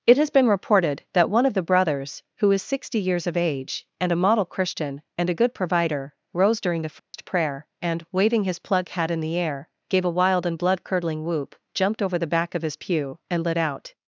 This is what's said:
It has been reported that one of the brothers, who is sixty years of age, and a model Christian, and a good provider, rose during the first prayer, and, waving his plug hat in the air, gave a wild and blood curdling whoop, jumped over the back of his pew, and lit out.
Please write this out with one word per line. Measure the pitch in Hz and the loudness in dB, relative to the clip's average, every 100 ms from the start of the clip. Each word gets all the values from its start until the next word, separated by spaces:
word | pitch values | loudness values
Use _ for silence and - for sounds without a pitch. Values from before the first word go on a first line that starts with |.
| - | 6
It | 254 | 4
has | 294 | 6
been | 277 247 | 4 4
reported | 196 - 202 170 143 _ | 2 2 2 2 -4 _
that | 180 165 | 2 2
one | 214 | 2
of | 262 | 2
the | 202 | 0
brothers, | 175 185 175 139 139 - _ _ | 2 2 2 -2 -6 -14 _ _
who | 202 | 2
is | 196 | 2
sixty | - 277 - 220 | 0 -6 -2 -2
years | 185 175 175 | 0 -2 -2
of | 165 | 0
age, | 175 139 135 - _ _ | -2 -2 -6 -10 _ _
and | 175 | -2
a | |
model | 175 185 226 | 2 2 2
Christian, | 180 - 185 - 147 139 _ | 0 -4 -4 -4 -6 -6 _
and | - 175 | -4 -2
a | |
good | 170 240 | 0 0
provider, | - 175 175 170 143 139 _ _ | 0 -2 0 0 -2 -6 _ _
rose | 170 196 226 | 0 2 2
during | 180 170 | -2 -2
the | 156 | -4
first | - _ - - | -10 _ -20 -4
prayer, | 180 156 139 - _ | -2 -2 -4 -12 _
and, | 175 165 165 | -4 -4 -4
waving | 185 214 226 | 0 2 2
his | 190 175 | 0 -4
plug | - 185 185 | -2 -2 -2
hat | 185 165 | -4 -2
in | 165 | -2
the | 156 170 | -2 -2
air, | 170 139 143 _ _ | -2 -4 -10 _ _
gave | 185 180 | 0 0
a | 170 | 0
wild | 185 185 170 | 2 2 0
and | 165 | -2
blood | 180 190 | 0 -2
curdling | - 185 165 156 156 | -2 -2 -2 -4 -4
whoop, | 160 135 - _ | -4 -6 -12 _
jumped | - 208 214 | -2 -2 0
over | 190 175 | -2 -2
the | 156 | 0
back | 165 170 | -2 -2
of | 165 | -4
his | 156 - | -4 -6
pew, | - 165 139 - _ | -2 -2 -2 -10 _
and | 170 | -2
lit | 165 165 | 0 0
out. | 160 139 - _ _ | -2 -4 -12 _ _